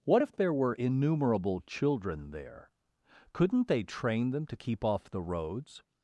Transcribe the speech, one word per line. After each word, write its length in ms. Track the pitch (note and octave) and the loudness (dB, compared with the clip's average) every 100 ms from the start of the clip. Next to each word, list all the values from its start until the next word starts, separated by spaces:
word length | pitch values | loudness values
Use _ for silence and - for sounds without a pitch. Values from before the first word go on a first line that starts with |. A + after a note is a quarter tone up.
"What 200 | - A3 | 4 4
if 100 | D4 | 4
there 220 | - F#3 | 0 0
were 220 | C#3+ B2+ | 2 0
innumerable 880 | A#2+ B2+ C3 C#3+ D#3+ C3 G#2+ F#2+ F#2 | 2 0 2 2 4 2 2 2 -2
children 680 | - - C#3+ C3+ F#2+ D#2 D2 | -4 0 0 0 -2 -6 -8
there? 400 | D2+ C2+ - - _ _ _ _ - - | -12 -12 -16 -20 _ _ _ _ -20 -18
Couldn't 340 | - F#3 B3 B3 | -2 2 2 2
they 160 | C3+ | 0
train 460 | G2 - B2 A2 B2 | -2 -4 -2 0 0
them 140 | C#3 D#3 | -2 -6
to 100 | |
keep 280 | - - A2 | -6 -4 -2
off 260 | G#2+ G2+ - | 0 -2 -4
the 120 | G2 | -8
roads? 600 | E2+ F2 D#2+ G#2+ D3+ - _ _ | -4 -4 -4 -6 -10 -20 _ _